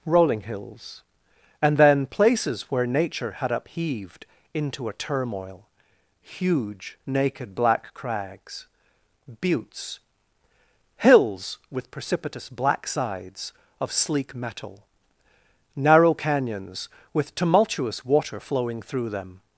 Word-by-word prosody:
Rolling 165 -8 +4
hills; 100 -1 -11 0.6
and 150 -1 +4
then 145 -2 +7
places 220 - +2
where 125 -3 0
nature 145 +6 -1
had 130 -3 -3
upheaved 120 - -5 0.3
into 145 -6 -4
a - - -6
turmoil. 100 - -5 0.6
Huge 125 - -3
naked 135 -5 -2
black 115 +1 +1
crags; 100 -6 -8 0.7
buttes; 175 -11 -3 1.0
hills 95 -1 +6
with - - -8
precipitous - - -6
black - - -1
sides 95 0 -5 0.3
of - - -3
sleek 140 -4 0
metal; 120 -3 -10 0.9
narrow 155 +4 +7
canyons 115 -12 -3 0.3
with 150 -2 -2
tumultuous 170 - +2
water 145 +4 +1
flowing 120 -4 -3
through 120 -2 -5
them. 95 -2 -9
130 Hz, 100 wpm, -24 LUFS, 105-150 Hz, 1.0 s, then